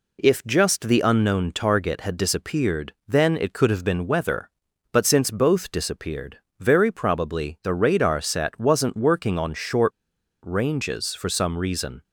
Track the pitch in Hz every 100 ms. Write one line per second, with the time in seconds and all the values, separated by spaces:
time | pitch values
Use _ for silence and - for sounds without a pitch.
0 | _ - 127 131 113 135 196 - 113 120
1 | 107 113 104 98 87 - 110 104 87 76
2 | 101 87 95 - - 156 120 78 73 _
3 | - 139 160 160 95 - 123 101 90 90
4 | 87 160 - 58 - _ _ _ _ 117
5 | - 143 131 110 135 185 - 82 - 76
6 | 82 71 69 - _ _ 98 160 220 -
7 | 104 82 80 82 73 78 98 87 117 190
8 | 104 78 - 87 78 - 120 156 131 107
9 | 131 170 113 87 80 78 - 120 117 _
10 | _ _ _ _ - 92 135 151 - 58
11 | - - 92 - 90 85 92 87 71 64
12 | _